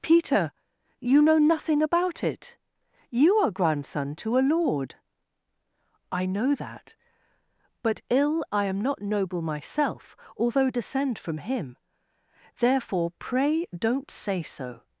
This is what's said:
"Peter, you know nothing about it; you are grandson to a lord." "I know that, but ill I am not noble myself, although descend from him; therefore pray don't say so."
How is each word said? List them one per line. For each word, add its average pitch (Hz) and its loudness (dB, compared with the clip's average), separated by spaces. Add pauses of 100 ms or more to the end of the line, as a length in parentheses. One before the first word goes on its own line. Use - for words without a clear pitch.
"Peter, 269 2 (480)
you 269 4
know 320 6
nothing 302 2
about 339 0
it; - -6 (520)
you 302 4
are 330 2
grandson 151 -2
to 220 -2
a - 4
lord." 262 0 (1160)
"I 180 -2
know 208 0
that, 117 -14 (880)
but 220 -2
ill 294 2
I 202 0
am 196 -2
not 262 -2
noble 196 -2
myself, 160 -4 (220)
although 262 2
descend 262 -4
from 156 -6
him; 156 -6 (840)
therefore 226 0
pray 294 0 (120)
don't 240 -2
say 190 -4
so." 123 -8 (160)